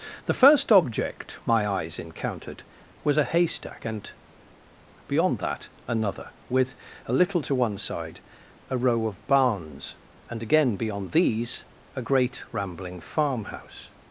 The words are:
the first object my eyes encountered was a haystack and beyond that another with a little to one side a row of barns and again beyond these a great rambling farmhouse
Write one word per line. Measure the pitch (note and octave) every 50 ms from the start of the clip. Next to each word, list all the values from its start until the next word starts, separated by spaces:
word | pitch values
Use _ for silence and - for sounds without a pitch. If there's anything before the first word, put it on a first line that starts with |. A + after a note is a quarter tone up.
| - - - - -
the | - D3
first | - - C#4+ D#4 C4+ - -
object | A3 F#3+ D3+ B2+ G#2+ - F2 D#2 - - - - - - -
my | B2 A#2 A2 G#2
eyes | G#2 G2 F#2 E2 E2+ - -
encountered | F2 E2 - - - A#2+ F#2+ E2+ - - - - - - - - - - - - -
was | D3 C#3 D3+
a | C3+
haystack | - - E3+ F3+ E3 - - - - - - -
and | A#2+ A2 G#2+ - - - - - - - - - - - - - - - - - - - - -
beyond | - C#3 D3 F3 F3+ B2+ -
that | F#2 D2+ C#2+ - - - - - -
another | - A#2 A2+ A2 G#2 - - - - - - -
with | - B2 C3 B2+ B2+ - - - - - - -
a | -
little | A#2+ D3 F3+ F3+ - E3+
to | C#3 - C#3+
one | B2+ B2 A2 G#2
side | G2 - - G2 E2+ E2 E2 D#2+ - - - - - - - - - - -
a | C3
row | B2 B2 B2+ A#2 A#2 A2+
of | A2 G2+ - -
barns | - C3+ C#3 C3+ B2 G#2+ F#2 D#2+ D#2 D2 - - - - - - - - - - -
and | A#2+ A2 A2+
again | G#2+ C#3 D#3 D3+ B2+ G#2
beyond | F2+ A2+ A2 G2+ G2+ G2 F2+
these | - E3 F3+ C#3 A2 A2 A#2+ A#2 - - - - - - - - -
a | C3+
great | A#2 A#2 C3+ C3 B2+ B2 - - - -
rambling | - G#2+ G2+ F#2+ F2 F2 F#2+ F2+ F#2 F2+
farmhouse | - - - D#3 D3+ C#3+ C3 A2+ G2+ F#2 E2 C#2 - - - - - - - - - -